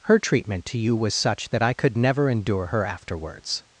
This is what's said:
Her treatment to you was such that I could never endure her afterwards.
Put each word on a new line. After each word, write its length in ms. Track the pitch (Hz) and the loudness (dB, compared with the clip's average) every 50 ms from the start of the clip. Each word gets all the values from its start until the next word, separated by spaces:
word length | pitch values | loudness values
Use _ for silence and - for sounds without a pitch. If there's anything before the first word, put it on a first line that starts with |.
| - | 6
Her 120 | - 214 | 6 4
treatment 480 | 220 - - 147 120 98 107 101 87 - | 4 4 2 0 0 0 -2 -6 -6 -6
to 140 | - - 120 | -6 -4 0
you 160 | 110 117 117 | 2 2 2
was 180 | 110 113 104 - | 2 0 0 -2
such 360 | - - 120 104 - - - | 0 0 0 0 -2 -4 -4
that 120 | - 110 | 0 0
I 120 | 113 120 127 | 2 0 0
could 220 | - - 139 104 | 2 0 0 2
never 320 | 117 120 131 131 143 143 | 2 2 2 2 2 2
endure 400 | 139 123 110 98 110 101 95 90 | 2 0 0 0 0 -2 -2 -2
her 160 | 87 - 110 98 | -2 -2 -2 -2
afterwards. 800 | 101 - - - - 92 80 78 71 71 - - - - - - _ _ _ | -2 -6 -10 -8 -8 -8 -8 -8 -10 -12 -12 -8 -8 -8 -8 -8 _ _ _